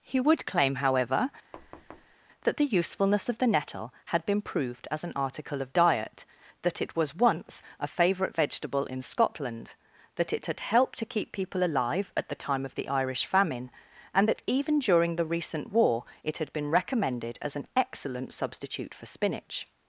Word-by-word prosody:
He 260 - -1
would 310 +5 +4
claim, 140 -7 +3
however, 130 - +2 1.1
that - - +1
the 295 - +3
usefulness 200 0 +2
of 235 - -2
the 255 - +3
nettle 135 - -1
had 170 -1 -1
been 205 0 +1
proved 125 -10 -4
as 155 +3 -3
an 175 - -5
article 140 +1 -3
of 135 0 -9
diet, 170 -11 +3 0.4
that 175 -1 -1
it - - -4
was 155 -3 0
once 240 +6 +2 0.2
a - - -2
favourite 185 +2 +2
vegetable 140 -3 0
in 130 0 -6
Scotland, 130 - -1 0.4
that - - -1
it - - -2
had - - -3
helped 240 +4 +3
to 225 +1 -4
keep 215 -4 -3
people 190 -1 -3
alive 165 +3 0
at - - -2
the 145 - -6
time 135 -1 -1
of 135 - -9
the - - -5
Irish 130 -2 +1
famine, 155 -11 +2 0.4
and 200 +3 +5
that - - +1
even 285 +3 +2
during 170 - +4
the 170 -1 +1
recent 165 -2 -2
war 125 - +4 0.2
it 155 - -3
had 155 -3 -4
been 150 -1 -3
recommended 130 - 0
as 145 0 -4
an 145 - -5
excellent 130 - 0
substitute - - -4
for - - -14
spinach. - - -3
165 Hz, 180 wpm, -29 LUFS, 135-200 Hz, 1.1 s, and